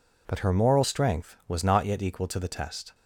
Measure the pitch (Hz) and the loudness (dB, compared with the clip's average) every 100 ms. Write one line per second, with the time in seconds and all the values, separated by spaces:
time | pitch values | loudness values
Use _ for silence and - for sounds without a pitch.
0 | _ _ - 101 98 92 117 139 127 - | _ _ -6 -2 2 4 4 4 2 0
1 | 139 80 - - - 87 95 98 92 98 | 0 0 -6 -20 -6 -2 2 2 2 -2
2 | 95 - 92 95 87 - 76 - - _ | -2 -2 -4 -2 -4 -6 -8 -8 -14 _